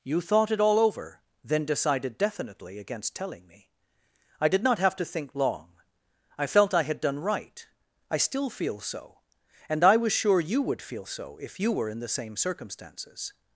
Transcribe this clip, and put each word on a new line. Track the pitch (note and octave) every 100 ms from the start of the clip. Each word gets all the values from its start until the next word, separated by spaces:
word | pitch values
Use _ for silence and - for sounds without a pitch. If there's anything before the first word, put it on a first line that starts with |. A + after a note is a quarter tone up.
"You | C3 D#3+
thought | E3+ G#3+ G#3+
it | G#3
all | G#3+ G#3+
over, | A3+ - D#3+ - _ _
then | A2 D3+
decided | D3 C#3+ D#3 C3+ B2+ A2
definitely | G#3 - B2 G2 F2+ G2+
against | G2+ A2+ -
telling | - F#3+ G2+
me?" | F2+ D#2+ _ _ _ _ _ _ _ _
"I | D#3
did | F#3+
not | B3 G3+
have | F#3
to | -
think | E3+ E3 C#3
long. | C#3 C3 F2+ E2+ _ _ _ _ _ _ -
I | C#3+
felt | G3+ G#3
I | F3+
had | C#3+ D#3
done | C#3+ C#3
right | F3+ F3+ F2 - - _ _ _ _
I | D#3
still | - C4+ C#4
feel | - D#3 G#2
so | - G2 - - _ _ _ _ -
and | D#3
I | F3 A3+
was | A#3
sure | - G#3+ F#3
you | D#3 B3
would | A3+ B2
feel | - A2+
so, | F#2+ - D2 D2+
if | B2 -
you | G#3+
were | E3 A2
in | A2+
the | A#2
same | - A2+
circumstances." | G#2 F#3 F3 G#2+ - E2 - - - - _ _